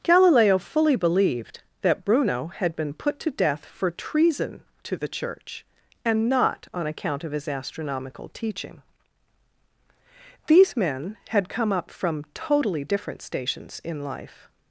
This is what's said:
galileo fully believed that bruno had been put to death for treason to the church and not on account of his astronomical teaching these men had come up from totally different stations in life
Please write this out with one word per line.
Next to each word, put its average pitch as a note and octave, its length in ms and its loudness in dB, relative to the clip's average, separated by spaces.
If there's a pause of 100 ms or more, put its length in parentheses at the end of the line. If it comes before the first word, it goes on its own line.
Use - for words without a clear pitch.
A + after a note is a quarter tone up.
galileo D#4 540 6
fully D4+ 380 2
believed E3+ 680 0 (200)
that F3 220 0
bruno F#3+ 440 0
had E3+ 280 -4
been D3+ 180 -4
put - 260 -4
to D4+ 120 -2
death D3+ 340 -2
for - 260 -4
treason - 720 -2 (200)
to - 140 -4
the D3+ 100 -6
church - 580 -10 (380)
and A3 240 2
not A#3+ 460 0
on E3+ 140 -4
account D3+ 360 -4
of D#3 80 -6
his D3 160 -4
astronomical C3+ 800 -6
teaching - 520 -8 (1700)
these F#4 280 6
men E3 420 -2 (120)
had G3+ 200 0
come A3 220 -2
up F#3 200 -2
from D#3+ 420 -4
totally A3 500 0
different D#3+ 380 -4
stations - 600 -8
in D3+ 200 -6
life - 460 -12 (200)